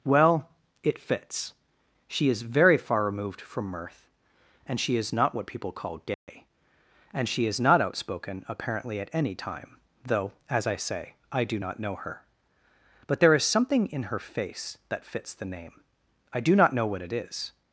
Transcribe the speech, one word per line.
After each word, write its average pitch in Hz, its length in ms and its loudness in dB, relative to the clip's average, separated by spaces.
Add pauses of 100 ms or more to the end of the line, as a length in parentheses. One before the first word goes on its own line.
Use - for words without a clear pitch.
"Well, 151 460 4 (320)
it - 160 0
fits. - 560 -6 (540)
She - 200 0
is 117 140 0
very 143 360 6
far 107 280 0
removed 101 340 -4
from - 260 -8
mirth, 87 420 -10 (580)
and 120 140 -4
she - 160 0
is 110 180 -2
not 117 220 2
what 104 100 -4
people 98 260 -8
call 85 280 -8
gay, - 480 -12 (680)
and 123 160 -2
she 120 160 -2
is 107 140 -2
not 139 220 6
outspoken 95 680 -6
apparently 110 520 -6
at 98 140 -8
any 139 220 -2
time, - 420 -12 (260)
though, 101 280 0 (180)
as 117 160 0
I 107 100 0
say, 87 380 -8 (180)
I 127 120 0
do 110 160 -4
not 98 240 -6
know 101 160 -4
her; - 260 -12 (840)
but 139 100 0
there 160 160 8
is 139 80 2
something 233 440 2
in 131 180 -4
her 101 160 -4
face - 560 -8 (100)
that - 180 -8
fits - 280 -10
the - 120 -10
name; 87 380 -12 (500)
I 127 60 -2
do 156 160 4
not 185 180 6
know 117 140 2
what 95 160 -4
it 87 80 -10
is. - 400 -8 (220)